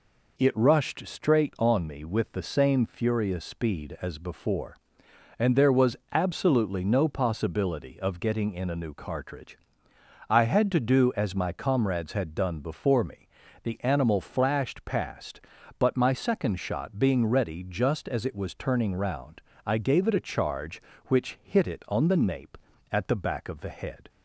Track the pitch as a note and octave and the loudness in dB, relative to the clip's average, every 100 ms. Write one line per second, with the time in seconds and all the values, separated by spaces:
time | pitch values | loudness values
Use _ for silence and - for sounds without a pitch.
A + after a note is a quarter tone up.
0 | _ _ _ _ C3 - B2 D#3 - - | _ _ _ _ 2 4 4 4 2 -10
1 | A#2+ - - D#3 D3+ - A#2 G#2+ D#2+ D2 | -14 -4 2 4 2 0 2 2 -2 -8
2 | D#2 G#2 A2 - - - C#3 C3+ A#2 - | -2 -2 -2 -6 -4 2 2 2 0 0
3 | A#2+ A#2+ G2+ F2+ - - A2+ F2 D2 - | 0 0 0 -2 -6 -4 -2 -2 -6 -8
4 | F#2 D#2 F2 - - F2+ B1 - _ _ | -8 -6 -10 -6 -4 -4 -4 -14 _ _
5 | _ - - - B2 B2+ C#3+ B2+ B2+ A#2+ | _ -20 -20 -2 2 4 4 6 2 0
6 | _ D#3 F#3 - F#3 B2+ G2+ F#2+ F#2 B2 | _ -2 0 0 2 2 2 -2 2 2
7 | D#3 - B2 A2 G#2 E2+ F#2+ D#2 - D#2+ | 2 0 -2 0 -2 -2 -2 -4 -10 -6
8 | F#2+ F2 A2 G#2+ G#2 F2+ F2+ E2+ D#2+ D2 | -4 -2 -4 -2 -4 -4 -4 -4 -6 -8
9 | - D#2+ - C#2+ - - _ _ _ _ | -8 -8 -8 -16 -18 -20 _ _ _ _
10 | _ - - A2+ A#2 F3+ G#3 F3 A2 C3 | _ -20 2 2 4 2 2 0 2 4
11 | B2 G#2 G#2 F2+ F2+ - C#3 C3 G2+ F2 | 4 2 -2 0 -2 -2 -2 0 0 -2
12 | D#2+ G#2 E2+ D#2+ F#2 D#2+ D#2 - C#3+ C3+ | -4 -4 -4 -2 -2 -2 -8 -2 2 2
13 | F2 - _ _ - - A#2+ A2+ B2 C#3+ | 2 -8 _ _ -20 -10 -8 -4 0 2
14 | B2 G2+ - - C3 C#3+ C3 - - B2 | 2 2 0 0 0 0 -4 -8 -4 -4
15 | E2+ - - - - - - - B2+ B2 | -4 -10 -18 -20 -20 -20 -20 0 0 2
16 | B2+ C3 - A3 B2+ F#2 - D2 C#2+ G#2 | 0 0 -2 -2 -2 -4 -4 -8 -8 0
17 | C3+ C3 A2+ B2+ A#2 D#2+ F#2 F2 B2+ D3+ | 2 2 2 0 0 -6 -10 -2 0 0
18 | - B2 A2+ G2 F#2+ - - B2+ G#2+ F#2 | -4 -4 -4 -4 -6 -4 -2 0 0 0
19 | G2 D2 B1+ - _ - - A2 B2 D#3 | -2 -4 -10 -20 _ -10 -2 -2 2 2
20 | G3 G3+ - - E2 C#2 E2 - - - | 2 -2 -2 -2 -2 -2 -6 -10 -20 -20
21 | - B2+ - - - G3 G2 E2 - G#2 | 2 2 2 -16 0 2 2 -6 -2 0
22 | E3 F#3 G#2 D2 C#2+ - _ _ _ G#2+ | 4 4 2 0 -10 -20 _ _ _ -4
23 | - G#2+ F2 D2 - D#2 - - E2+ - | 0 -2 0 -4 -6 -10 -10 -8 -10 -10
24 | - _ | -20 _